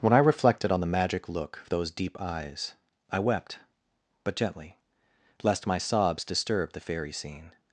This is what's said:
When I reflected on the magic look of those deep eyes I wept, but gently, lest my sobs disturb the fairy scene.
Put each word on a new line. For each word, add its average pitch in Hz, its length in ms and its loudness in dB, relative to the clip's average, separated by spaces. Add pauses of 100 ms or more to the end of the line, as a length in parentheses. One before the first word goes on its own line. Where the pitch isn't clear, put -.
When 110 120 6
I 123 40 10
reflected 131 540 4
on 92 80 4
the 87 80 0
magic 92 420 0
look 85 320 -6
of - 100 -20
those 85 200 0
deep 92 300 -6
eyes 80 540 -8 (360)
I 95 80 -2
wept, 104 400 -2 (640)
but 98 140 -4
gently, 85 400 -6 (680)
lest 104 240 0
my 92 100 2
sobs 92 460 0
disturb 92 480 -4
the - 80 -12
fairy 82 320 -6
scene. 76 400 -14 (220)